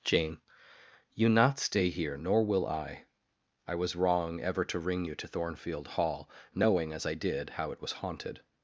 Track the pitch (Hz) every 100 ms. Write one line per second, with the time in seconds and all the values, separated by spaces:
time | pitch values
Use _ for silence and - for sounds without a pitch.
0 | - 90 78 76 _ - - - - -
1 | _ - 113 113 127 139 - 101 92 85
2 | 76 71 85 110 104 95 - 78 71 -
3 | - _ _ _ _ _ - 87 87 87
4 | 90 87 82 85 92 90 - 90 85 90
5 | 85 73 - 90 85 78 90 78 71 -
6 | 82 71 - - - 95 110 92 80 78
7 | 82 78 95 71 71 - 78 - - -
8 | 92 82 - - _ _